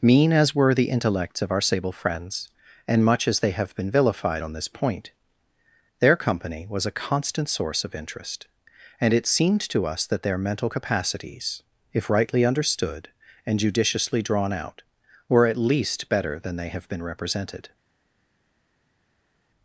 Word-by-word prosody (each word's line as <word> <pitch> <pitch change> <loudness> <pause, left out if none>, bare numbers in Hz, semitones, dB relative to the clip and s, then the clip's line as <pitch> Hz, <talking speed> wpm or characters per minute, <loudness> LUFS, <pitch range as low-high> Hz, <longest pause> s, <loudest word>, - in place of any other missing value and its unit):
Mean 140 +7 +7
as 150 -2 +5
were 135 -2 +5
the 125 -1 +2
intellects 110 -8 -1
of - - -5
our - - +1
sable 95 0 +1
friends, 90 +1 -5 0.4
and 115 -1 +4
much 115 +1 +3
as - - +4
they - - +1
have - - -5
been 95 +1 -5
vilified 100 - +1
on 80 -1 -8
this 80 - -4
point, - - -4 0.9
their - - +7
company 85 -1 -4
was 100 -2 -2
a 105 - -3
constant 145 +1 -2
source 80 -1 0
of - - -9
interest, - - -9 0.5
and 115 - +3
it 115 0 +2
seemed 190 +6 +5
to 215 - -1
us 75 - 0
that - - -3
their 95 -3 -2
mental 105 +4 -3
capacities, - - -3 0.3
if - - -2
rightly 115 +3 +3
understood, 145 +5 0 0.4
and 110 -1 0
judiciously 110 +2 +1
drawn 100 -2 -1
out, 85 -6 -8 0.5
were 120 -1 +7
at 115 - 0
least 120 0 0
better 75 +1 -1
than 90 0 -8
they 85 -1 -7
have - - -9
been 85 -4 -7
represented. 85 +4 -6
105 Hz, 160 wpm, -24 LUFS, 90-125 Hz, 0.9 s, Mean